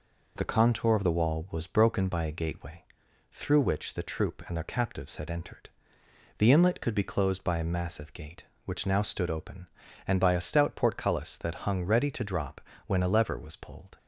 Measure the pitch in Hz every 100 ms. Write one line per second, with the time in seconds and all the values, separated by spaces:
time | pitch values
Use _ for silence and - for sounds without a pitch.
0 | _ _ _ - 98 - 120 117 113 110
1 | 92 85 80 80 85 82 - - 113 -
2 | 95 87 80 78 80 - 76 80 _ _
3 | _ _ _ - - 147 104 78 - -
4 | - - 98 - - 85 - - 120 -
5 | 69 - 80 85 - - - _ _ _
6 | _ _ _ _ 110 151 180 175 - 104
7 | 98 - 95 92 - 85 80 87 85 -
8 | 73 - 76 - - _ - 90 98 98
9 | 104 - 87 80 - 80 87 _ - -
10 | - 95 92 87 - 151 143 - 120 -
11 | 104 82 78 - 85 - - 95 87 117
12 | 143 - 101 90 76 - - - - 92
13 | 90 107 110 62 73 - - 69 92 -